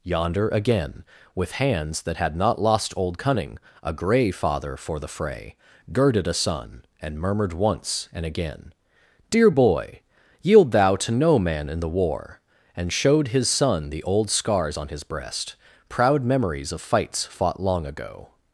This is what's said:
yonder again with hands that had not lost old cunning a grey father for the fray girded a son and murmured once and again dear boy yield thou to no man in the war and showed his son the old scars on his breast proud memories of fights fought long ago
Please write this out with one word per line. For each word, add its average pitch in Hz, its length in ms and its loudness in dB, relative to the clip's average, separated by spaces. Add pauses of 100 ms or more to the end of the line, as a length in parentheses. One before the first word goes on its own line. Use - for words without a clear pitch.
yonder 85 460 0
again 104 540 -2 (320)
with 90 180 -4
hands 80 500 -2
that 85 140 -6
had 78 180 -2
not 98 240 0
lost 107 380 2
old 92 220 -4
cunning 107 400 -2 (240)
a 82 100 -4
grey 101 380 2
father 73 440 -4
for 76 240 -8
the 67 80 -10
fray 62 480 -10 (360)
girded 110 360 4
a 85 60 -2
son 58 520 -4 (180)
and 76 160 -8
murmured 98 340 -2
once 87 580 -2
and 82 140 -6
again 78 480 -8 (560)
dear 226 220 6
boy 107 500 2 (420)
yield 196 300 8
thou 98 240 6
to - 160 -4
no 143 260 4
man 80 300 0
in 80 140 -4
the 80 80 -2
war 82 500 -2 (380)
and 87 160 -4
showed 143 360 2
his 123 200 0
son 87 400 0
the 78 140 -6
old 101 260 0
scars 85 480 -2
on 78 100 -6
his - 160 -10
breast - 540 -10 (320)
proud 131 340 2
memories 90 480 0
of 82 80 -8
fights - 460 -2
fought - 340 -2
long 92 260 0
ago 50 440 -12 (240)